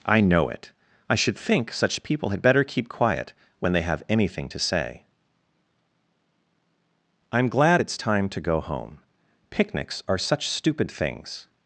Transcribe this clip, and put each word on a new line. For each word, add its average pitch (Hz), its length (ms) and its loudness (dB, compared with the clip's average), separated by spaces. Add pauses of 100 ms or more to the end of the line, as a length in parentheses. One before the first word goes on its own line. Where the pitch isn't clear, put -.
"I 110 160 4
know 87 280 6
it. - 220 -12 (380)
I 117 60 2
should 110 220 -2
think 151 340 0
such - 320 -2
people 151 260 -2
had 98 120 -4
better 131 220 6
keep 127 260 -4
quiet 87 440 -2 (260)
when 90 140 2
they 87 80 4
have 80 280 -2
anything 95 400 0
to 76 100 -12
say. 65 440 -4 (2250)
I'm 123 160 2
glad 151 340 4
it's - 180 -4
time 101 320 0
to 98 120 -6
go 80 200 0
home. 67 380 -8 (500)
Picnics - 580 -4
are 95 100 2
such - 320 -2
stupid - 420 -2
things!" - 560 -6 (180)